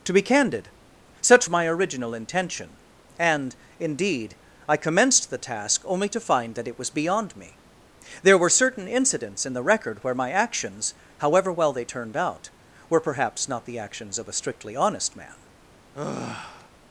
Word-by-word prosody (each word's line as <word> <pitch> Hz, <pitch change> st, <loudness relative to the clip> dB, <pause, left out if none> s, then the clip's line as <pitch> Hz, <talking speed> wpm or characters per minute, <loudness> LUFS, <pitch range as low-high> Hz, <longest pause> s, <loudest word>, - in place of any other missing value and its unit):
To 185 Hz, -, -2 dB
be 195 Hz, +1 st, +6 dB
candid, 275 Hz, +7 st, +2 dB, 0.5 s
such 245 Hz, 0 st, +8 dB
my 175 Hz, -1 st, +1 dB
original 165 Hz, -9 st, -2 dB
intention, 165 Hz, +11 st, -5 dB, 0.4 s
and, 150 Hz, -6 st, +1 dB, 0.3 s
indeed, 155 Hz, -, -3 dB, 0.3 s
I 150 Hz, 0 st, +2 dB
commenced 230 Hz, -, +5 dB
the -, -, -6 dB
task -, -, -1 dB
only 190 Hz, +2 st, -2 dB
to 230 Hz, +2 st, -5 dB
find 115 Hz, -, 0 dB
that 120 Hz, +1 st, -7 dB
it 120 Hz, -, -14 dB
was 125 Hz, -, -4 dB
beyond 180 Hz, -, -2 dB
me. 95 Hz, -4 st, -21 dB, 0.6 s
There 195 Hz, +2 st, +9 dB
were 175 Hz, -1 st, +3 dB
certain 250 Hz, -1 st, +4 dB
incidents 245 Hz, -, 0 dB
in 135 Hz, -, -7 dB
the 125 Hz, -1 st, -6 dB
record 215 Hz, +2 st, +1 dB
where 130 Hz, -1 st, -3 dB
my 130 Hz, 0 st, -3 dB
actions, 195 Hz, -, -1 dB, 0.2 s
however 185 Hz, +6 st, +3 dB
well 160 Hz, -4 st, +1 dB
they 120 Hz, -2 st, -6 dB
turned 120 Hz, -3 st, -10 dB
out, -, -, -4 dB, 0.4 s
were 165 Hz, -1 st, +3 dB
perhaps 145 Hz, -2 st, -2 dB
not 120 Hz, -3 st, -6 dB
the 120 Hz, -1 st, -10 dB
actions 105 Hz, -1 st, -8 dB
of -, -, -11 dB
a -, -, -2 dB
strictly -, -, -9 dB
honest -, -, -1 dB
man. -, -, -21 dB
165 Hz, 165 wpm, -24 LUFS, 125-195 Hz, 0.6 s, There